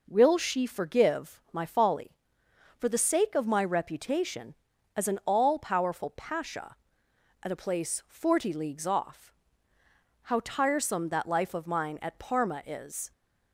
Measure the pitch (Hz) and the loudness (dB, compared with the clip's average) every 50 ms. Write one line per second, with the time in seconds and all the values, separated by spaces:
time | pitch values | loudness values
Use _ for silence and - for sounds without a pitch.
0 | _ - 175 202 240 302 349 330 - - - 262 254 233 - - 180 151 - 247 | _ 0 6 8 8 8 8 4 0 -2 -2 -2 -4 -4 -4 -6 -6 0 4 6
1 | 226 160 143 139 147 - - - _ _ - 165 165 - - 240 226 196 160 - | 6 6 4 0 -8 -12 -20 -20 _ _ -6 -6 -6 -2 2 2 4 4 2 0
2 | - - _ _ _ _ _ _ _ _ _ _ - - _ _ - 240 220 240 | -4 -14 _ _ _ _ _ _ _ _ _ _ -20 -20 _ _ -4 -2 0 0
3 | - - 330 330 415 440 - 294 233 220 220 202 196 180 180 170 165 - 160 147 | 0 2 2 2 2 2 2 -2 0 2 2 2 2 2 0 -2 -2 -2 -8 -8
4 | - - 269 339 359 - - - 117 113 151 _ _ _ _ _ _ _ _ 214 | -4 -2 -2 -2 -2 -4 -6 -10 -12 -14 -20 _ _ _ _ _ _ _ _ -4
5 | 196 208 196 202 _ - 196 220 247 277 311 302 - - 202 180 180 180 175 - | -2 -2 -2 -2 _ 0 2 4 4 4 2 0 -2 -2 0 0 0 0 -2 -4
6 | - 147 _ - - - 302 330 285 - - - - - - _ _ _ _ _ | -8 -10 _ -12 -10 -6 -6 -6 -6 -8 -10 -12 -12 -14 -20 _ _ _ _ _
7 | _ _ _ _ _ _ _ _ - 185 180 - - 196 180 170 165 - - - | _ _ _ _ _ _ _ _ -8 -8 -8 -6 -4 -4 -2 -2 -2 -4 -6 -8
8 | - _ - - - 330 330 330 - 208 151 151 156 151 143 156 156 175 196 185 | -8 _ -14 -2 2 2 2 4 2 -2 -4 -2 -4 -6 -6 -6 -2 0 0 0
9 | - - - - - - _ _ _ _ _ _ _ _ _ _ _ _ _ _ | 0 -4 -16 -20 -20 -20 _ _ _ _ _ _ _ _ _ _ _ _ _ _
10 | _ _ _ _ _ - 247 233 233 - - - 269 277 285 302 - - 214 175 | _ _ _ _ _ -2 -2 -2 -2 -4 -2 0 2 2 2 0 0 -2 -2 -2
11 | 170 165 160 160 - - 170 165 190 - - 170 160 170 170 165 156 151 151 - | -2 -2 -2 -4 -2 0 0 0 0 0 -4 -8 -4 -2 -2 -2 -2 -4 -6 -8
12 | - 165 - _ - - 254 254 240 190 151 139 - - 151 - 127 147 - - | -8 -10 -10 _ -8 -2 0 0 0 0 -2 -8 -8 -10 -10 -10 -10 -12 -10 -10
13 | - - _ _ _ _ _ _ _ _ | -10 -12 _ _ _ _ _ _ _ _